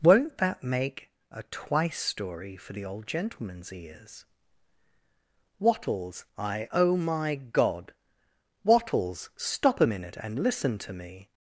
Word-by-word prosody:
Won't 225 - +8
that 185 -5 0
make 130 +1 -3 0.2
a - - -11
twice 160 +3 -1
story 95 -1 -4
for 95 - -13
the 100 0 -7
old 100 +3 -8
gentleman's 110 - -6
ears!" 85 -4 -14 1.3
"Wattles 100 - 0
I 105 +2 -3
oh, 180 +1 +5
my 160 -3 0
God! 130 -4 0 0.7
Wattles, 220 - +3
stop - - +2
a - - +7
minute 90 -5 -4
and 110 +2 -6
listen 135 - +1
to 95 - -9
me. 95 +2 -13
110 Hz, 125 wpm, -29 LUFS, -, 1.3 s, Won't